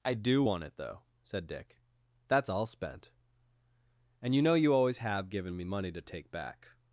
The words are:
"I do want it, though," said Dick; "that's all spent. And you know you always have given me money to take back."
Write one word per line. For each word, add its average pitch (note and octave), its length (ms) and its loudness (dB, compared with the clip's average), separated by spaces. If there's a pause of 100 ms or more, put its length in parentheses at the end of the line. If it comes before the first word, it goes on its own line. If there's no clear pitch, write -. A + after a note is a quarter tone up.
"I B2+ 120 -2
do B2 280 2
want G2 220 2
it, - 140 -12
though," A#1 240 -10 (220)
said F2+ 260 -8
Dick; C#2+ 320 -12 (480)
"that's C3+ 200 2
all G#2 180 -2
spent. - 440 -10 (1080)
And B2 120 0
you C#3 80 4
know E3 140 6
you D3+ 180 6
always B2+ 260 4
have G2+ 300 -2
given F#2 280 -4
me F2+ 80 -6
money F#2+ 260 -4
to E2 100 -10
take - 300 -14
back." D2 380 -10 (240)